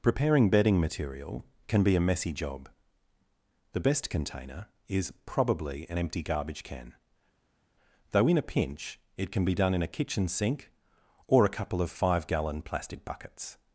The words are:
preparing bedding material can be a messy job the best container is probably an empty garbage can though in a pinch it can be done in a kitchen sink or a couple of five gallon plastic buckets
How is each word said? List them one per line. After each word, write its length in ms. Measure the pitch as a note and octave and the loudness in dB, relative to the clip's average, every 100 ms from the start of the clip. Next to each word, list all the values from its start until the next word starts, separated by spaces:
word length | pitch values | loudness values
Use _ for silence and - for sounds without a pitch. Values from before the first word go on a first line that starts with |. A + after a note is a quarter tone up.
preparing 480 | A#2+ A#2 D3+ D3+ G#2 | 2 2 2 6 6
bedding 300 | G#2 G#2+ F#2 | 6 6 4
material 640 | D#2+ - C#2+ C2+ D2 A#2+ - _ - | 2 -2 -8 -8 -10 -10 -12 _ 0
can 160 | A2 | 2
be 120 | G2 | 4
a 40 | F2+ | 4
messy 340 | F2+ F2 F2 | 4 0 -2
job 360 | D2 C#2+ C2+ C2 _ _ _ _ _ _ _ _ _ _ | -4 -6 -8 -14 _ _ _ _ _ _ _ _ _ _
the 60 | F2+ | -2
best 300 | G#2+ D3 - | 0 0 -2
container 600 | E2+ C#2+ C2 C2 D2 - _ - | -4 -4 -8 -12 -14 -14 _ -4
is 260 | F#2+ F2+ - - | -4 -4 -10 -6
probably 580 | - B2 F2 D2 C#2+ D#2 | -2 0 0 -2 -8 -6
an 80 | E2+ | -4
empty 240 | E2+ F2 | -2 -4
garbage 400 | D#2 D2+ D2+ D2+ | -2 -4 -4 -10
can 320 | - C2+ A#1+ - _ _ _ _ _ _ _ _ _ _ _ | -10 -12 -12 -20 _ _ _ _ _ _ _ _ _ _ _
though 140 | G2+ B2 | 2 4
in 100 | E3+ | 4
a 100 | - | 2
pinch 500 | - C#2 C#2+ - - _ - | -2 -2 -4 -12 -16 _ -8
it 120 | F#2 | -4
can 140 | - | 0
be 100 | F#2 | 2
done 200 | F#2 F#2+ | 2 2
in 80 | F#2 | 2
a 120 | E2 | 0
kitchen 320 | - - - F#2 | -2 -4 -2 -2
sink 460 | - G#2+ C#3+ - _ _ _ _ _ - | 0 -2 -2 -8 _ _ _ _ _ 2
or 200 | C3 G2+ | 4 4
a 100 | - | 0
couple 260 | G2+ F2+ | -4 -2
of 80 | E2+ | -2
five 380 | - F#2 F2 - | 0 2 2 0
gallon 340 | D#2+ D#2 D2+ | -2 -2 -6
plastic 420 | - C#2+ - D2 | -6 -8 -8 -12
buckets 540 | - - - - - - _ | -10 -12 -14 -16 -16 -18 _